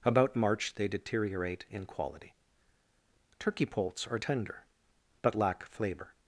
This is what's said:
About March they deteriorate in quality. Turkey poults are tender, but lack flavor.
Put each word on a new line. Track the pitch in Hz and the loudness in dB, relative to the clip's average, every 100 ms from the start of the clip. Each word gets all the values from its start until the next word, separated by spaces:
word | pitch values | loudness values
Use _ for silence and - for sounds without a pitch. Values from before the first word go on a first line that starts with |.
About | 113 117 131 | 6 6 4
March | 120 107 110 - | 4 2 2 -2
they | - 101 | -4 -4
deteriorate | 101 - 117 104 95 90 90 - | -4 -4 -2 -2 -2 -4 -6 -8
in | 104 | -10
quality. | 92 - 71 73 - _ _ _ _ _ _ _ _ _ _ _ | -8 -6 -6 -6 -20 _ _ _ _ _ _ _ _ _ _ _
Turkey | - - 135 | -4 0 -2
poults | - 92 - - | 0 -2 -4 -4
are | 113 | -4
tender, | - 139 92 - _ _ _ _ _ _ | 0 -2 -2 -10 _ _ _ _ _ _
but | 120 107 | 2 4
lack | 101 87 - | 2 0 -10
flavor. | - 104 87 - _ | -4 -4 -4 -12 _